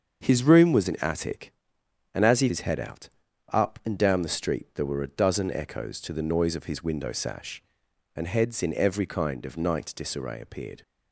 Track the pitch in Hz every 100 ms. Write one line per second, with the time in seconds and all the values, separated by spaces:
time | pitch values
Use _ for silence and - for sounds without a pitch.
0 | _ _ - 123 131 165 170 131 90 -
1 | 80 78 - - - _ _ _ _ _
2 | _ 92 107 120 131 87 - 73 53 -
3 | - _ _ _ _ 107 107 - 113 101
4 | 101 92 82 - - 69 - - 71 69
5 | 69 - 98 92 95 - 73 - 57 52
6 | - 78 78 82 85 80 - 76 82 76
7 | 62 57 - 50 - - _ _ _ _
8 | _ - 85 113 117 117 85 - 98 95
9 | 92 95 78 64 67 76 85 80 - -
10 | 73 73 64 57 - - 57 50 _ _
11 | _